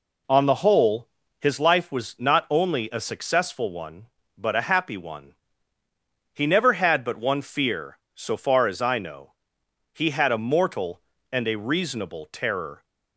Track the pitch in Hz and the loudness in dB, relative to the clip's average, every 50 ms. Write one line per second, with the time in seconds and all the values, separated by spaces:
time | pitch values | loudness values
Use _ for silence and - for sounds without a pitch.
0 | _ _ _ _ _ - 135 139 139 139 135 - 170 208 208 170 123 107 104 117 | _ _ _ _ _ 4 4 4 6 4 2 4 4 4 6 6 4 4 2 -2
1 | 120 _ _ _ _ _ _ _ - 143 131 - 147 165 175 180 175 _ 143 127 | -8 _ _ _ _ _ _ _ -2 -2 -2 2 4 4 4 4 2 _ -6 -6
2 | 113 - - - 120 139 147 165 - _ 151 156 185 185 160 127 110 110 120 110 | -6 -8 -10 -4 0 2 2 2 2 _ 0 0 0 0 -2 -4 -4 -4 -6 -8
3 | - - 110 - - - - 170 180 - - - 120 101 87 87 80 78 80 90 | -6 -8 -10 -10 -6 0 0 0 0 0 -6 -6 -6 -6 -4 -8 -10 -10 -12 -18
4 | 113 _ _ _ _ _ _ - 98 113 101 113 123 - 190 185 185 - 113 95 | -20 _ _ _ _ _ _ -6 -4 -2 0 0 0 0 0 0 0 -4 -12 -10
5 | 82 82 78 71 69 69 _ _ _ _ _ _ _ _ _ _ _ _ _ _ | -10 -12 -14 -14 -16 -20 _ _ _ _ _ _ _ _ _ _ _ _ _ _
6 | _ _ _ _ _ _ _ - 147 151 175 214 214 254 214 165 185 170 160 139 | _ _ _ _ _ _ _ -2 0 4 4 4 4 4 2 4 2 2 2 2
7 | 120 123 110 104 110 131 139 143 127 - - 147 143 120 101 82 76 67 - _ | 0 -4 -6 -2 -2 -2 -2 -2 -4 -6 -4 -2 -2 0 -2 -4 -6 -12 -18 _
8 | _ _ _ - - - 113 - - 139 131 131 123 104 92 87 123 123 127 117 | _ _ _ -14 -4 -4 -4 -2 2 2 4 4 4 2 0 -2 -2 -2 -2 -2
9 | 92 82 73 69 69 _ _ _ _ _ _ _ _ _ _ _ _ _ _ - | -6 -8 -12 -14 -18 _ _ _ _ _ _ _ _ _ _ _ _ _ _ -2
10 | 156 160 139 151 147 131 120 110 113 120 143 165 185 175 - 110 95 87 87 _ | -2 -2 2 2 2 2 2 0 0 0 2 2 2 0 0 -4 -6 -6 -8 _
11 | _ _ _ _ _ _ - 127 117 113 110 107 104 120 151 180 185 143 127 113 | _ _ _ _ _ _ -4 -2 -2 -2 -2 -4 -2 -2 -2 -2 -2 -4 -6 -8
12 | 98 82 92 80 76 _ - - 131 117 104 92 82 73 71 - _ _ _ _ | -8 -8 -8 -14 -14 _ -10 -6 -4 -4 -2 -4 -6 -8 -12 -16 _ _ _ _
13 | _ _ _ | _ _ _